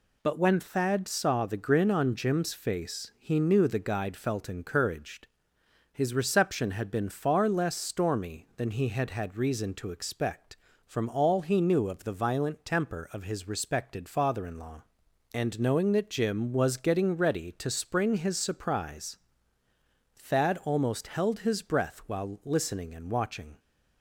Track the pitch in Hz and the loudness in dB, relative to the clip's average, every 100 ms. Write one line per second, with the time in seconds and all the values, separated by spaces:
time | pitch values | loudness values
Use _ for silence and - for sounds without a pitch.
0 | _ _ - 160 180 190 - 185 185 196 | _ _ -2 4 4 4 2 -2 2 0
1 | 185 - 160 123 107 104 113 147 202 185 | -2 0 2 2 0 -2 4 6 6 4
2 | 135 110 127 151 160 - - 90 82 - | 2 2 0 0 -2 -4 -2 -2 -4 -10
3 | - _ - 156 156 202 156 113 98 101 | -12 _ -2 2 4 6 4 2 -2 -2
4 | 98 90 127 104 - 90 85 147 120 78 | -2 -4 -4 -4 -4 -8 -2 2 2 0
5 | 73 - - _ _ _ _ _ _ - | -10 -18 -20 _ _ _ _ _ _ -4
6 | 127 127 131 202 190 - 107 98 104 113 | 0 0 2 2 2 0 -4 -2 -4 -2
7 | 101 - 139 165 220 185 175 - - - | -4 -2 2 2 2 2 0 -2 -6 0
8 | 175 127 90 80 - - 117 107 131 110 | 2 2 -2 -10 -16 -6 -4 0 -2 -2
9 | 127 120 101 101 135 120 101 95 101 87 | -4 -4 -6 -2 -2 0 -4 -4 -8 -8
10 | - - 127 - _ - _ _ _ 120 | -10 -4 -4 -4 _ -20 _ _ _ -4
11 | 113 127 151 190 156 196 175 170 98 92 | -2 2 2 2 2 2 4 2 2 -4
12 | 113 95 117 131 147 151 - 170 143 85 | -8 -2 0 2 0 -4 -2 -2 -2 -8
13 | 82 107 92 104 90 107 - 131 - 95 | -10 -10 -6 -6 -6 -6 -2 -4 -4 -12
14 | 87 - 139 117 87 82 80 78 _ _ | -6 0 0 0 -6 -10 -12 -16 _ _
15 | _ _ _ 120 117 107 123 143 196 208 | _ _ _ -2 -2 2 4 4 4 2
16 | 208 - 110 101 120 127 131 127 165 170 | 0 0 2 2 0 4 2 2 2 2
17 | 190 170 175 98 85 - 131 - - 180 | 2 2 2 0 -6 -8 -6 -4 -2 0
18 | 208 208 185 180 - - - 127 78 78 | 2 0 0 -2 -4 -4 -2 -2 -2 -10
19 | - - _ _ _ _ _ _ _ _ | -14 -14 _ _ _ _ _ _ _ _
20 | _ _ - 135 156 180 - 151 127 110 | _ _ -2 2 2 0 0 2 2 0
21 | - - 196 214 226 202 - 147 90 - | -6 -2 0 0 -2 -2 0 0 0 -8
22 | - 98 98 101 143 156 - 98 82 82 | -6 -4 -4 -8 -2 0 0 -6 -6 -10
23 | 85 120 107 - 76 78 _ _ _ _ | -4 -2 -2 -6 -14 -20 _ _ _ _